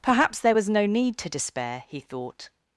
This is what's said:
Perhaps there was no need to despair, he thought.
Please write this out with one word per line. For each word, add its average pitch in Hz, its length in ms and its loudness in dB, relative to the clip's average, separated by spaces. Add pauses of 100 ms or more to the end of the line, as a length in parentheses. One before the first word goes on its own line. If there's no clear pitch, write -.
Perhaps 254 380 2
there 226 160 4
was 214 160 2
no 208 160 4
need 233 320 0
to - 120 -10
despair, 127 600 -6
he 143 120 -10
thought. 127 500 -12 (260)